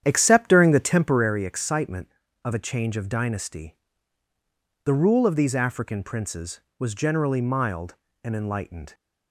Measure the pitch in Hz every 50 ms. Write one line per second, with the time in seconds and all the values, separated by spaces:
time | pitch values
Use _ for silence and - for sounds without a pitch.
0 | _ 135 131 - - - 226 233 - _ 190 180 175 165 147 135 - - - 175
1 | 165 - 139 123 113 110 104 104 98 90 - - - - 156 156 151 - 90 92
2 | - _ _ _ _ _ _ _ _ 123 117 110 - - - 120 113 113 104 110
3 | 98 101 123 117 120 120 110 95 - - - 80 78 78 _ _ _ _ _ _
4 | _ _ _ _ _ _ _ _ _ _ _ _ _ _ _ _ _ 143 139 139
5 | 160 202 226 254 247 208 160 151 147 131 117 127 123 127 - - 117 - 110 101
6 | 95 - - 113 104 - - 85 82 87 - _ _ _ _ _ 131 117 101 104
7 | 151 156 156 160 151 139 135 127 120 123 131 135 127 110 92 82 87 87 - _
8 | _ _ _ _ - 120 113 107 107 104 101 101 - - 87 85 73 - - _
9 | _ _ _ _ _ _